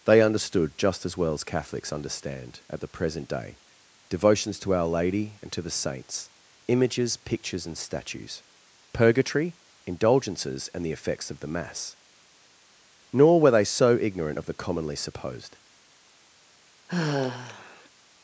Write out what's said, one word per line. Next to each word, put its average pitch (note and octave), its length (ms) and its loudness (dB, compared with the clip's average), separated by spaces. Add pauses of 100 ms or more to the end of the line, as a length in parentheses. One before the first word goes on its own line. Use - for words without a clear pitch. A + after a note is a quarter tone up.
They A2 160 8
understood G#2 580 2
just F#2+ 260 0
as F2 100 -6
well E2 180 0
as D2+ 100 -6
Catholics - 500 -6
understand C#2 760 -10
at D2+ 100 -8
the - 80 -10
present D#2 400 -6
day B1 320 -8 (500)
devotions G#2 500 4
to G2 140 0
Our F2 140 2
Lady F#2 540 -2
and - 100 -14
to - 100 -6
the E2+ 80 -8
Saints; - 600 -8 (360)
Images, B2 500 2
Pictures - 500 -6
and D#2 100 -10
Statues, - 640 -10 (520)
Purgatory, B2+ 640 2 (300)
Indulgences F2+ 880 0
and F2 120 -6
the D#2+ 60 -2
effects - 380 -6
of D2 100 -12
the C#2+ 80 -10
Mass. - 500 -8 (1160)
Nor D#3+ 260 8
were D3 120 8
they A2 120 6
so A#2+ 380 4
ignorant F2+ 380 -2
of D#2+ 80 -8
the E2 80 -8
commonly D#2+ 420 -6
supposed. - 640 -10 (2750)